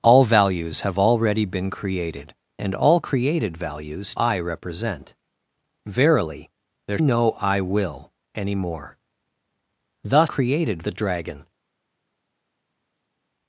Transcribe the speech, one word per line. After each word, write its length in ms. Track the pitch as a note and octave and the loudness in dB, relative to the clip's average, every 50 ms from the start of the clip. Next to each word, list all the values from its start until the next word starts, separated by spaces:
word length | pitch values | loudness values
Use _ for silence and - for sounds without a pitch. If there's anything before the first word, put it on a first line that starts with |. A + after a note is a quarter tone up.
| - | 6
All 200 | A#2 B2 C3+ C3 | 8 8 8 6
values 560 | G#2+ A#2 G#2+ G2+ G2 F#2 E2+ E2 E2 D#2+ - | 6 6 4 4 4 2 -2 -4 -4 -4 -4
have 180 | - G2+ F2+ | -4 -2 0
already 480 | G2 G2 A2 A#2+ A2 A2+ G#2+ G#2 A2 G#2+ | 2 2 2 4 2 0 0 0 0 -2
been 240 | F#2 F#2 F#2 F#2 F#2+ | -2 -2 -4 -4 -4
created, 640 | - - - G2 F#2+ F2+ E2+ E2 D#2+ C#2+ C#2+ - - _ _ _ _ | -6 -6 -6 -4 -4 -4 -4 -6 -6 -10 -14 -16 -20 _ _ _ _
and 160 | - G#2+ G2 F#2+ | -6 -6 -6 -2
all 280 | - C3+ C#3+ E3+ E3 | 2 4 4 4 4
created 580 | - - - B2 A#2+ C#3 E3+ E3 A#2+ F#2 D#2+ | 2 -2 -2 0 0 0 0 0 -2 -4 -4
values 580 | D#2 E2+ D#2 D2+ D2+ D2+ D2+ D2+ F2+ G2+ - - | -6 -6 -6 -6 -8 -10 -8 -8 -8 -8 -6 -2
I 240 | - A2+ A#2+ G#2+ F#2 | -2 0 0 0 -2
represent. 720 | E2+ F2 E2 - - F2+ E2 F2 A2+ A2+ F#2 D2 - - _ _ _ _ _ _ _ _ _ _ _ _ _ _ _ | -2 -4 -6 -6 -8 -10 -8 -4 -4 -6 -6 -6 -10 -20 _ _ _ _ _ _ _ _ _ _ _ _ _ _ _
Verily, 640 | G#2+ F#2 A#2+ C3 D#3+ D#3 A#2 F2 D#2 D2 D2 D#2 _ _ _ _ _ _ _ _ | -6 0 2 4 4 4 2 2 -2 -6 -10 -14 _ _ _ _ _ _ _ _
there 100 | - G#2 G2+ | -4 -2 0
no 340 | D#3+ C#3 A#2+ A#2 A#2+ A2+ - | 2 2 2 4 2 2 2
'I 280 | - G#2 G2 G2 G2 | 2 -2 0 0 0
will' 500 | F#2+ F2+ F#2+ G#2 G2 E2+ C#2+ B1+ D2+ _ _ _ _ _ _ | 0 0 0 0 0 -2 -4 -10 -16 _ _ _ _ _ _
any 220 | A2 G2 G2+ G2+ | -6 -4 -4 -2
more." 420 | G2 F#2 F2 E2 D2+ C#2+ - - _ _ _ _ _ _ _ _ _ _ _ _ _ _ _ _ _ _ _ _ _ - | -2 -4 -4 -6 -8 -10 -16 -20 _ _ _ _ _ _ _ _ _ _ _ _ _ _ _ _ _ _ _ _ _ -4
Thus 280 | G#2+ C3+ D3 E3 | 2 4 4 4
created 580 | - - - B2+ A#2+ C#3 E3 E3+ B2 F#2+ D#2+ D#2 | 4 0 -2 0 0 0 0 0 -2 -4 -2 -4
the 80 | G#2+ | -6
dragon. 540 | F#2 - G#2+ G2 F2+ F2 D#2+ E2 D2+ D2 D2 _ _ _ _ _ _ _ _ _ _ _ _ _ _ _ _ _ _ _ _ _ _ _ _ _ _ _ _ _ _ _ _ _ _ _ _ _ _ _ _ | -4 -2 -4 -2 -2 -4 -6 -8 -12 -12 -18 _ _ _ _ _ _ _ _ _ _ _ _ _ _ _ _ _ _ _ _ _ _ _ _ _ _ _ _ _ _ _ _ _ _ _ _ _ _ _ _